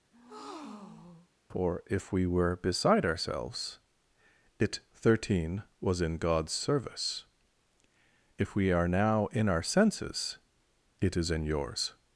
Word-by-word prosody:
For, 90 -1 -2
if 100 +1 -4
we 90 -1 +2
were 90 0 +2
"beside 90 0 +3
ourselves," - - -3 0.8
it - - 0
thirteen 100 -4 +1 0.2
was 90 -2 0
in 80 -2 -1
God's 80 -1 0
service! - - -1 1.1
If - - -3
we 95 -2 +3
are 85 -1 +3
now 105 +4 +3
in 110 -1 +2
our 80 -3 +2
senses, 205 - +2 0.6
it - - +1
is 85 0 +1
in 80 -2 -1
yours 75 -2 -2
90 Hz, 115 wpm, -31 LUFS, 85-100 Hz, 1.1 s, beside